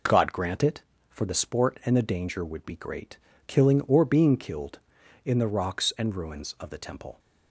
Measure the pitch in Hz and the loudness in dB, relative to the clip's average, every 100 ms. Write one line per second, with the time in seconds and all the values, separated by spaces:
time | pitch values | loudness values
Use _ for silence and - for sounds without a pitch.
0 | - 98 82 - 87 92 147 - _ _ | 4 4 4 -2 -6 0 0 -2 _ _
1 | _ - 95 87 - 117 123 - - 123 | _ -8 -4 -4 -4 0 0 0 0 0
2 | 110 87 90 95 82 78 - 80 73 73 | 2 -4 -4 -6 -8 -8 -12 -12 -10 -10
3 | 76 - _ _ - - 135 139 139 143 | -12 -20 _ _ 0 4 6 4 4 4
4 | 156 147 160 127 - 78 71 - _ _ | 4 4 6 4 -2 -10 -10 -14 _ _
5 | _ _ - 120 113 101 92 - - - | _ _ -2 0 0 0 -2 -2 -4 -2
6 | 113 95 80 73 73 - 78 76 - 71 | -4 -2 -8 -10 -12 -14 -12 -12 -12 -12
7 | 65 - _ _ _ | -14 -18 _ _ _